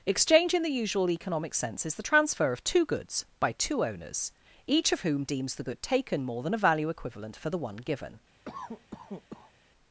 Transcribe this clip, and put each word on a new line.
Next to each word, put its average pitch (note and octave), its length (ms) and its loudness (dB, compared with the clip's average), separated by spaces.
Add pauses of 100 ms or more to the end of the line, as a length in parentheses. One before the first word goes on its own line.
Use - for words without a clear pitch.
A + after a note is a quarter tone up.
Exchange E4 480 6
in E4+ 80 2
the D#4+ 80 0
usual G3+ 400 2
economic E3+ 420 -2
sense - 320 -4
is D#3 80 -4
the - 80 -8
transfer D4 540 4
of - 100 -6
two E4+ 220 4
goods - 400 -4 (120)
by B2+ 140 0
two B3+ 320 -2
owners, F#2+ 480 -6 (340)
each D#4+ 280 2
of - 80 -2
whom C#3+ 240 0
deems C3+ 320 -4
the C3 80 -10
good A#2+ 200 -8
taken B3+ 400 0
more B2 200 -4
than D#3+ 120 -2
a A#3 40 -2
value D#3+ 320 4
equivalent A2 480 -10
for - 120 -8
the F3+ 80 -2
one G#2+ 200 -6
given. B2 420 -6 (1700)